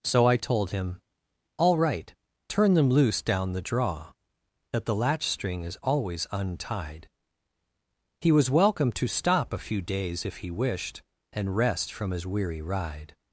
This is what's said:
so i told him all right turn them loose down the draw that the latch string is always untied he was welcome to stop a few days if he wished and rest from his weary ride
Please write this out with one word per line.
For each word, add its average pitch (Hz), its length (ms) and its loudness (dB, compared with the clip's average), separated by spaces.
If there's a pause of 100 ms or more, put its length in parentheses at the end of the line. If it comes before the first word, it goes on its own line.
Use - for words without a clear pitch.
so 120 220 4
i 123 120 4
told 107 340 0
him 92 320 -4 (560)
all 175 200 4
right 143 360 -2 (340)
turn 202 280 4
them 147 140 6
loose 127 320 4
down 95 300 0
the 92 100 -2
draw 87 520 -4 (580)
that 117 140 -4
the 110 100 0
latch 127 280 0
string 90 400 -4
is 85 200 -8
always 110 480 -2
untied 90 800 -6 (1120)
he 165 100 4
was 147 180 6
welcome 151 440 2
to - 140 -2
stop - 460 0
a 101 40 -4
few 101 240 -4
days 90 440 -4
if 95 120 -6
he 87 140 -8
wished 98 500 -4 (320)
and 98 220 -2
rest 110 380 0
from 98 180 -4
his 87 140 -4
weary 92 360 -2
ride 78 540 -6 (180)